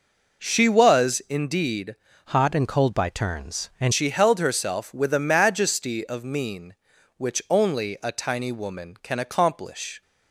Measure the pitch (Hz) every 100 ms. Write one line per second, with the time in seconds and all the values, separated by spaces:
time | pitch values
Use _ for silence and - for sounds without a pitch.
0 | _ _ _ _ - - 233 214 233 135
1 | 127 123 - 143 143 165 147 107 95 110
2 | _ _ - 135 139 156 127 143 135 104
3 | 90 - 98 80 71 - - _ 127 117
4 | 151 - 214 208 156 120 104 92 - 131
5 | 139 143 147 160 208 196 196 - 131 113
6 | 107 123 127 143 120 95 87 - _ _
7 | _ _ 127 - - 190 208 135 104 101
8 | 120 - - 123 123 117 101 92 87 -
9 | - 123 127 - 170 - 92 - - -
10 | _ _ _